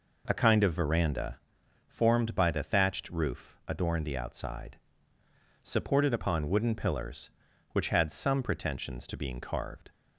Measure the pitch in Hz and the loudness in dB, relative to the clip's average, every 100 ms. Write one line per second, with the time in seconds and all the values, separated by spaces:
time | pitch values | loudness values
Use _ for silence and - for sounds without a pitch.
0 | _ _ - - 120 107 98 82 76 82 | _ _ -6 2 6 6 4 2 2 2
1 | 80 62 55 58 _ _ _ _ _ - | 2 0 -6 -8 _ _ _ _ _ 0
2 | 113 117 110 - 87 78 71 101 95 - | 2 4 0 2 2 0 0 2 2 0
3 | - 85 76 62 - - - 78 87 85 | -6 -2 -2 -2 -12 -18 -8 -2 0 0
4 | 76 65 55 - 62 57 53 - _ _ | -2 -4 -6 -8 -8 -8 -10 -16 _ _
5 | _ _ _ _ _ _ - 107 - 139 | _ _ _ _ _ _ -4 -4 2 2
6 | 143 117 101 82 76 101 117 110 98 69 | 2 0 0 0 2 0 0 0 -2 -2
7 | 57 - - _ _ _ _ 101 - 95 | -4 -10 -12 _ _ _ _ -4 0 0
8 | 82 - 143 135 123 87 - 67 - 62 | 2 0 0 0 -2 -2 -4 -4 -6 -8
9 | - 71 69 62 - 69 53 55 - _ | -8 -6 -6 -6 -4 -4 -4 -12 -18 _
10 | _ | _